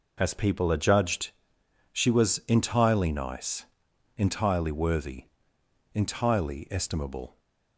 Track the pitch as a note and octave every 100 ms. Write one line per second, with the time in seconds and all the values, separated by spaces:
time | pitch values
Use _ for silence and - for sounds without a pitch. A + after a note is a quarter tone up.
0 | _ - F#2 - G#2 F2 F2 D#2+ G#2 G2+
1 | F#2 - - _ _ _ _ _ _ -
2 | B2 A#2+ A2+ - - A#2 - A#2 A2+ G#2+
3 | E2+ D2 C2 C2 - - - _ _ _
4 | _ - G2 - G#2+ F2+ D#2+ D2+ E2 D#2+
5 | C#2+ C2 - _ _ _ _ _ _ G#2+
6 | G2+ - A#2+ A2 D2+ C#2+ - F#2 - E2
7 | C#2+ C2 B1+ _ _ _ _